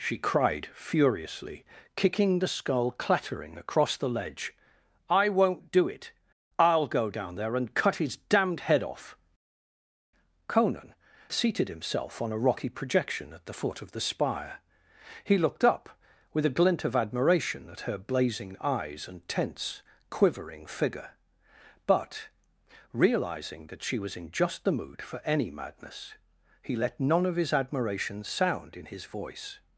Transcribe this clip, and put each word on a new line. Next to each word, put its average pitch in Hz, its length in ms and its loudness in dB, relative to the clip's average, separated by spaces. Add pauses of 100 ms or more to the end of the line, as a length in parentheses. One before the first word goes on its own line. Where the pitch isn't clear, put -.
she - 160 -4
cried 98 560 2
furiously, 95 880 0 (320)
kicking 185 440 4
the 180 80 0
skull 123 440 0
clattering 82 640 -2
across - 380 0
the 135 140 -4
ledge. 98 460 -6 (540)
"I 196 200 4
won't 190 420 2
do 180 160 6
it! - 240 -8 (460)
I'll 165 300 6
go 113 240 0
down 95 240 -6
there 107 200 -2
and 127 200 -2
cut - 220 4
his 139 200 -2
damned 190 440 0
head 147 200 4
off" - 340 -10 (1300)
Conan 175 480 2 (360)
seated - 380 0
himself - 520 -6
on 113 120 -2
a 110 60 -2
rocky 123 300 2
projection 127 640 -2
at - 120 -18
the 95 80 -8
foot - 320 -6
of 104 100 -16
the 113 80 -8
spire. 90 640 -4 (600)
He 202 140 4
looked 170 300 2
up - 240 2 (420)
with 151 140 0
a 131 100 2
glint 175 300 4
of 120 100 0
admiration 123 720 2
at - 140 -12
her 104 160 -4
blazing 113 640 0
eyes 85 440 -4
and 90 220 -14
tense, - 540 -4 (260)
quivering 80 580 0
figure, - 460 -4 (720)
but, - 440 0 (640)
realizing 90 720 0
that 80 160 -14
she - 160 -4
was 98 180 -6
in 85 160 -10
just - 320 -2
the 190 80 2
mood 78 300 -4
for - 240 -10
any 147 240 2
madness, - 640 -14 (480)
he 131 120 -4
let 117 240 -2
none 160 280 4
of 175 100 -2
his 170 160 0
admiration 117 720 -2
sound 127 540 -2
in 82 80 -12
his 95 180 -12
voice. - 540 -10 (200)